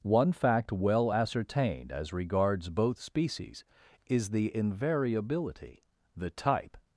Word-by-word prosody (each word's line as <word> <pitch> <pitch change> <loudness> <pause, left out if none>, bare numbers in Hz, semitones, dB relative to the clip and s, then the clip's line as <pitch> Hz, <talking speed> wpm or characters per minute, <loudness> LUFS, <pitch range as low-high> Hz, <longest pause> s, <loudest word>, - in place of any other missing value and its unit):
One 115 - +5
fact 120 -7 +2
well 105 +4 +3
ascertained 110 - -1
as 75 +3 -6
regards 90 0 0
both 110 +8 +1
species 160 -1 -4 0.4
is 120 -5 0
the 110 0 0
invariability 115 - -1 0.3
the - - -6
type. - - -1
110 Hz, 110 wpm, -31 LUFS, 100-125 Hz, 0.4 s, One